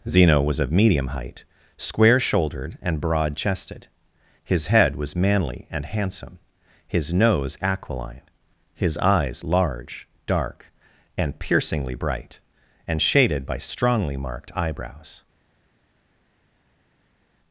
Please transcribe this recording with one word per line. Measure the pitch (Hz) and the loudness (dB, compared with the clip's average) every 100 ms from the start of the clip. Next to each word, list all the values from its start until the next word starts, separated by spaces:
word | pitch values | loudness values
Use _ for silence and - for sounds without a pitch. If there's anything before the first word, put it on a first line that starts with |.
| - | 4
Zeno | 87 87 76 | 6 8 6
was | 73 73 | 4 0
of | 67 | 2
medium | 85 110 76 65 | 4 4 4 0
height, | 62 60 - - _ _ - | -6 -8 -14 -20 _ _ -4
square | - - 110 127 | -4 4 4 4
shouldered | - 101 78 69 69 107 | 2 0 0 -4 -8 -6
and | 90 78 | -4 -2
broad | 80 80 78 | 0 0 0
chested. | 76 104 95 - - - _ _ _ _ _ | -2 -4 -4 -6 -12 -18 _ _ _ _ _
His | - 90 87 | -2 -2 4
head | 110 76 | 4 4
was | 73 73 | 0 -4
manly | 87 98 101 71 62 - | 0 2 2 0 -6 -8
and | 73 | -8
handsome, | 73 107 98 - - 90 _ _ _ _ _ | -6 -4 -4 -4 -8 -18 _ _ _ _ _
his | 87 73 | -2 0
nose | 87 113 82 67 - | 2 4 2 -2 -4
aquiline, | 95 95 - 65 57 60 _ _ _ _ _ | -4 -4 -6 -8 -8 -12 _ _ _ _ _
his | _ 92 76 | _ -2 2
eyes | 95 95 69 58 | 2 2 0 -4
large, | 78 90 85 60 62 - - _ - | 0 2 2 -2 -10 -18 -20 _ -2
dark, | 87 64 - - _ _ _ _ - | -2 -2 -8 -20 _ _ _ _ -4
and | 76 - | -4 -4
piercingly | - 82 - 78 64 | 0 0 2 -2 -4
bright, | 62 78 60 - - _ _ _ _ - | -4 -4 -4 -8 -20 _ _ _ _ -4
and | - | 0
shaded | - 143 120 73 67 | 2 2 2 0 -4
by | 65 | -6
strongly | - - 123 117 78 69 | -6 -2 0 0 -2 -4
marked | 65 58 - - | -6 -8 -8 -4
eyebrows. | 85 71 58 73 - - _ _ _ _ _ _ _ _ _ _ _ _ _ _ _ _ _ _ _ _ _ _ _ | -4 -4 -10 -14 -18 -18 _ _ _ _ _ _ _ _ _ _ _ _ _ _ _ _ _ _ _ _ _ _ _